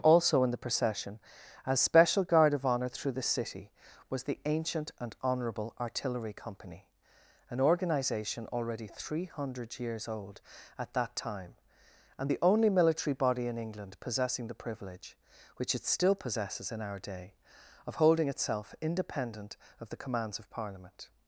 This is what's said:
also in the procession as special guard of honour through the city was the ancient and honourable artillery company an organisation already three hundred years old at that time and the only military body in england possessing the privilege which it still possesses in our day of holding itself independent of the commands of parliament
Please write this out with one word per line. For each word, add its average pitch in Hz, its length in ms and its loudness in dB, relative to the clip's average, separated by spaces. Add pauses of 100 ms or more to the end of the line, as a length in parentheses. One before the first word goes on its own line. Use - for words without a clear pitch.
also 156 400 8
in 123 80 2
the 120 60 -2
procession 107 600 -2 (460)
as 131 140 2
special 170 440 6
guard 160 300 6
of 139 120 -2
honour 123 240 2
through - 220 -2
the 123 100 -4
city - 500 -4 (380)
was 131 140 -2
the - 220 -2
ancient 156 540 -2
and 117 240 -6
honourable 120 560 0
artillery 120 540 -4
company 95 540 -12 (640)
an 123 100 -4
organisation 135 920 0
already 117 340 -4
three 156 380 -6
hundred 127 520 -8
years 117 300 -4
old 101 320 -8 (380)
at - 160 -8
that 123 240 -2
time 98 380 -8 (600)
and 143 120 -2
the 151 160 2
only 214 260 6
military 165 460 4
body 123 320 2
in 117 100 -4
england 107 440 -8
possessing 123 480 -2
the 107 60 -8
privilege 101 640 -10 (400)
which - 180 -2
it 117 80 -4
still 190 320 2
possesses 104 560 -6
in 110 100 -6
our 101 180 -6
day 92 340 -10 (520)
of - 120 -8
holding 160 320 6
itself 110 520 -4
independent 131 760 -4 (240)
of 113 80 -10
the 113 80 -6
commands 113 420 -4
of 107 100 -14
parliament 95 600 -10 (200)